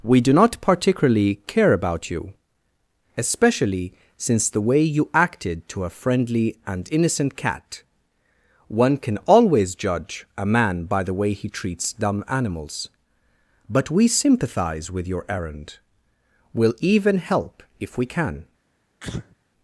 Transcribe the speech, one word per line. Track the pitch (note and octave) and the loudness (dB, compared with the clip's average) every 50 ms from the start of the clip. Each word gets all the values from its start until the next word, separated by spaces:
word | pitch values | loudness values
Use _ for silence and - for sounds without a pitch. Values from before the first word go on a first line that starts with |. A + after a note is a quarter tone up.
| - | 4
"We | G#2+ B2+ B2+ | 4 4 4
do | A#2+ C3+ C3 | 6 6 6
not | E3 A3 A#3 - - | 6 4 4 2 -2
particularly | - - F#3 F3 - G3 F#3 - - C3 A2+ G#2 G2+ G2+ G2 _ _ | 0 0 0 2 2 0 0 2 2 2 4 4 2 2 0 _ _
care | - - A3 A3 E3+ A2 | -4 0 2 4 4 2
about | F2+ F#2+ F2+ E2+ E2+ - - | 2 0 -4 -4 -4 -6 -8
you, | F2 D#2 E2 F#2+ - _ _ _ _ _ _ _ _ _ _ _ _ _ _ _ _ | -8 -8 -8 -12 -18 _ _ _ _ _ _ _ _ _ _ _ _ _ _ _ _
especially | - - - - - A#3+ A#3+ A#3 - C3 G#2 F#2+ F#2 F2+ F#2 _ _ _ _ _ | -6 -4 -4 0 2 2 2 4 2 -2 -2 -2 -4 -6 -8 _ _ _ _ _
since | _ - - A#2+ A2 - - | _ -2 0 0 0 0 0
the | - G#2+ | -2 0
way | G#2 A#2 C3 D3 | 0 2 2 2
you | D#3 D#3+ D3 D3 D3 - - | 2 2 0 -2 -2 2 2
acted | D#3 E3+ E3+ - _ - F#2+ E2+ E2+ - - | 2 2 2 -2 _ -8 -8 -8 -8 -10 -10
to | - G2 F#2 | -8 -6 -6
a | F2 | -6
friendly | - - - B2+ B2+ B2+ B2 A2+ A#2 A2+ A2+ A2 - _ _ | -8 -4 -2 0 0 0 0 0 0 0 0 0 -4 _ _
and | - F#2+ F#2 F2+ - | -8 -6 -6 -6 -4
innocent | D#3 D#3 E3+ D#3 - - C#3+ C3+ - | 0 0 0 0 0 -2 -2 -4 -4
cat | - - A#2+ D2+ - _ _ - - _ _ _ _ _ _ _ _ _ _ _ _ _ _ _ _ _ | -4 -4 -4 -4 -4 _ _ -18 -18 _ _ _ _ _ _ _ _ _ _ _ _ _ _ _ _ _
one | _ G#2 G#2+ B2 C3 C#3+ | _ 0 2 2 2 2
can | C3+ - - G#2 G2+ - | 0 -2 -4 -6 -4 4
always | - F#3+ A#3 B3 G3+ D3+ A#2 F#2+ F#2 F#2 | 6 6 6 8 6 4 2 2 0 -4
judge | - - G2 F2 E2 D#2 - - - - _ _ | -6 -4 -4 -4 -4 -6 -10 -16 -16 -16 _ _
a | - G2 | -6 -2
man | G2+ A2 A#2+ A#2 G2+ F2+ F2 E2+ | 0 2 2 2 2 0 -4 -4
by | F#2 G2+ G2 F#2+ | -2 -2 -2 -2
the | F#2 F#2 | -2 -2
way | F#2 G#2 G#2 G2+ | -2 -2 -2 -2
he | - - G#2 | -4 -8 -10
treats | - - - F#2+ F2 - - - - | -10 -8 -8 -8 -8 -6 -8 -10 -6
dumb | - G#2+ G2+ G2+ G2+ G2 | -4 -4 -4 -4 -4 -6
animals; | - C3 C3 B2+ G#2 F2 D#2+ D2+ D2+ - - - - _ _ _ _ _ _ _ _ _ _ _ _ _ _ _ - | -4 -4 -4 -4 -4 -6 -8 -10 -12 -12 -14 -14 -14 _ _ _ _ _ _ _ _ _ _ _ _ _ _ _ -2
but | G#2 C3 C3+ - | -2 -2 -2 0
we | D3 G3 A#3 | 2 2 2
sympathize | A#3 - - - D4 C4 A#3+ - A#2+ - G#2 F2+ E2 D#2+ D#2+ E2 F2 | 2 2 2 4 4 2 2 2 -4 -2 -4 -4 -4 -4 -6 -8 -6
with | F2+ F#2 F2 | -6 -6 -6
your | F2+ F#2 F2 - - | -4 -6 -6 -6 -6
errand. | G2+ F#2 E2+ D#2 D2+ D2+ D2+ - - _ _ _ _ _ _ _ _ _ _ _ _ _ _ _ | -6 -6 -6 -8 -10 -12 -16 -18 -20 _ _ _ _ _ _ _ _ _ _ _ _ _ _ _
We'll | - A#2 A2+ A2+ A#2 - | -2 0 2 2 2 0
even | D#3+ F3+ G#3+ G#3+ G3 G#3 G3 F3+ | 0 2 2 4 2 2 0 0
help | D#3+ - G3 C#3 E2 - _ - - _ _ _ | -2 0 -2 -2 -2 -4 _ -20 -20 _ _ _
if | G#2 - - | -12 -8 -4
we | - B2 | -6 -6
can." | B2 - E3+ D#3+ A2 D2+ D2 D#2+ _ _ _ _ _ _ _ _ _ _ _ - - - - - _ _ _ _ _ _ _ | -4 -4 -4 -4 -4 -6 -8 -14 _ _ _ _ _ _ _ _ _ _ _ -14 -10 -10 -10 -12 _ _ _ _ _ _ _